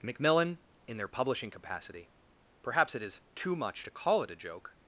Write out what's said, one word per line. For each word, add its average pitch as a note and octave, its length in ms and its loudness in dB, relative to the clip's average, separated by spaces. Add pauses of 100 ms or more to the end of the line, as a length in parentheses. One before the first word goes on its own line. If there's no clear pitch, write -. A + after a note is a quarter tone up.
Macmillan D#3+ 560 2 (280)
in A2+ 100 -8
their G#2 100 -2
publishing B2+ 440 0
capacity. F2 580 -10 (540)
Perhaps D3 320 4
it A2 80 -4
is G2+ 180 -10 (140)
too F3+ 200 0
much A2+ 300 -4
to - 80 -10
call F#3+ 320 2
it - 80 -6
a E2+ 40 -10
joke. E2+ 400 -12 (120)